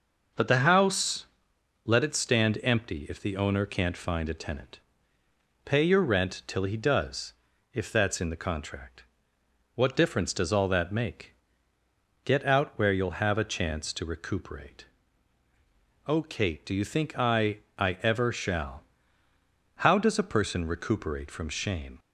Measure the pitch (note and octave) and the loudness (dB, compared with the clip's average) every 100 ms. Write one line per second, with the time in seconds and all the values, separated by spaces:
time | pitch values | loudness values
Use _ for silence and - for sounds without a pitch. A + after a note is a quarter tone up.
0 | _ _ _ - A2 B2+ C#3+ F#3 G3 F#3+ | _ _ _ -4 2 4 6 6 4 0
1 | - - - _ _ _ _ _ - A#2 | -4 -4 -10 _ _ _ _ _ 2 2
2 | D3+ - - A#2 A2 G#2+ B2+ A#2 - D#2+ | 2 -4 0 4 4 2 0 0 -2 -8
3 | D2 - G#2+ F#2+ G2+ G2 G2+ - F2 F2 | -8 -8 -6 0 2 2 0 0 -2 -2
4 | - E2 D#2+ D#2 - D2 - - _ _ | -4 -2 -4 -6 -8 -10 -12 -20 _ _
5 | _ _ _ _ _ _ - C#3+ E3 F#3+ | _ _ _ _ _ _ 0 2 4 4
6 | D#3 F#2+ F#2 - - - G2 A2 C#3+ B2+ | 4 2 2 -4 -6 -4 -2 -2 0 0
7 | C#2+ - - _ _ _ _ A#2+ - A2+ | 0 -10 -12 _ _ _ _ -8 0 2
8 | G2 - E2+ E2 F#2+ D#2 - C#2 C#2 - | 2 0 -4 -4 -4 -4 -6 -14 -16 -20
9 | _ _ _ _ _ _ _ - B2+ C#3 | _ _ _ _ _ _ _ 0 0 2
10 | E3 - E2+ - G#2+ G#2 F#2+ F#2 F2 G#2 | 2 2 -2 -2 2 2 4 2 0 -2
11 | A2+ - - _ _ _ _ _ _ _ | -4 -8 -20 _ _ _ _ _ _ _
12 | _ _ - C#3 C3+ C3+ D3+ - G#2 F#2+ | _ _ 0 0 4 2 2 2 2 2
13 | F#2 E2 G#2+ G#2 G#2+ - D#2+ D#2 - - | -2 0 0 0 -2 -2 -2 -2 -6 -8
14 | E2+ E2 - F#2+ - - - - - _ | -6 -8 -6 -6 -6 -16 -16 -20 -20 _
15 | _ _ _ _ _ _ _ _ _ _ | _ _ _ _ _ _ _ _ _ _
16 | - D#3+ D3 - G2 D#2 - G2 G2+ D#3 | -2 -2 -2 0 0 0 -4 -2 0 -2
17 | D3+ - B2 A2+ G#2+ G2+ _ - F#2+ F2+ | -4 -2 2 2 2 -2 _ -2 -2 2
18 | A2+ A2+ A#2+ - - F2 D2 C2+ _ _ | 0 2 0 -2 -2 -2 -4 -10 _ _
19 | _ _ _ _ _ _ _ - D#3 G3 | _ _ _ _ _ _ _ 0 4 4
20 | A3 D3 F#2+ A2 G2 F#2 E2 E2+ - G#2+ | 2 0 0 0 0 -2 -2 -4 -2 -2
21 | D#2+ C#2+ D2 - D#2 - - F2 C2+ C2 | -2 -8 -8 -8 -8 -4 -4 -6 -8 -16
22 | _ | _